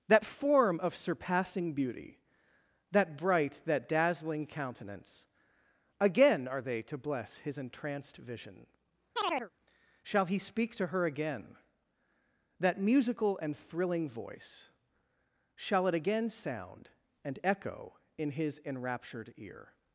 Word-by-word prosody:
That 215 +1 +8
form 265 - +4
of 175 -2 -1
surpassing 180 0 -1
beauty: 135 -4 -4 0.7
that 190 -7 +4
bright, 155 -4 +2
that 160 -2 +1
dazzling 160 -2 +1
countenance; 120 - -9 0.7
again 200 - +7
are 135 +1 -3
they 125 -3 -3
to 150 - -8
bless 135 -5 -6
his 145 -1 -7
entranced 140 +2 -8
vision? 120 -3 -13 1.3
Shall 200 -2 +2
he 195 +3 0
speak 225 +5 -2
to 185 -4 -1
her 185 -1 0
again? 155 -2 -4 1.0
That 185 +1 +3
musical 230 -2 +3
and 150 -2 -3
thrilling 170 -2 -2
voice, 115 -4 -10 0.9
shall 190 -1 +2
it 180 - +3
again 215 +7 +1
sound 155 - -8 0.3
and 140 -2 -6
echo 195 0 -2 0.2
in 150 -2 -2
his 150 0 -3
enraptured 125 -4 -6
ear? - - -16
165 Hz, 115 wpm, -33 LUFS, 140-195 Hz, 1.3 s, That